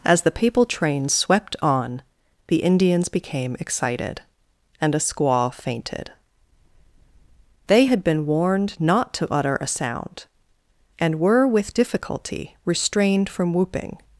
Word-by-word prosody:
As 175 0 +5
the 160 - +3
papal 240 +5 +3
train 145 -9 -2
swept 195 +6 +2
on 130 -3 0 0.5
the 165 - +1
Indians 180 0 +3
became 130 -8 -5
excited, 120 - -4 0.6
and 155 -1 +1
a - - +1
squaw 130 -5 +1
fainted. 120 -3 -8 1.6
They 220 +7 +7
had 250 -7 +2
been 155 -3 0
warned 185 +6 0
not 165 +3 +2
to 160 - -3
utter 140 -1 0
a - - -5
sound, - - -5 0.7
and 160 -1 0
were 230 +9 +5
with 215 -5 0
difficulty 240 0 -4
restrained 195 +3 +2
from 175 -3 -2
whooping. 185 +1 -3
170 Hz, 125 wpm, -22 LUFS, 150-195 Hz, 1.6 s, They